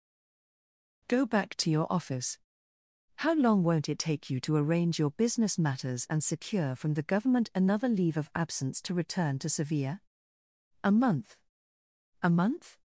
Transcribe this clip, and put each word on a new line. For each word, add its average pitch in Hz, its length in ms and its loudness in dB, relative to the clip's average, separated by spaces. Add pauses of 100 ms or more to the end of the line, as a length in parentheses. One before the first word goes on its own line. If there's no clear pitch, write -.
(1080)
Go 247 180 2
back - 300 -2
to - 140 -2
your 156 220 2
office. 135 460 -4 (800)
How 320 160 0
long 226 300 4
won't 165 240 2
it 151 140 -4
take 156 300 -4
you 131 120 -2
to 156 140 0
arrange 165 440 2
your 151 120 2
business 226 480 0
matters 131 500 -2
and 156 140 0
secure 156 520 -2
from 151 180 -2
the 147 100 -2
government 226 500 0
another 202 360 2
leave 180 280 2
of 151 180 -4
absence - 480 -4
to - 100 -6
return 160 460 -2
to 156 100 -6
Sevilla?" 147 520 -2 (840)
"A 196 80 4
month." 208 500 2 (800)
"A 180 60 4
month? 185 480 0 (240)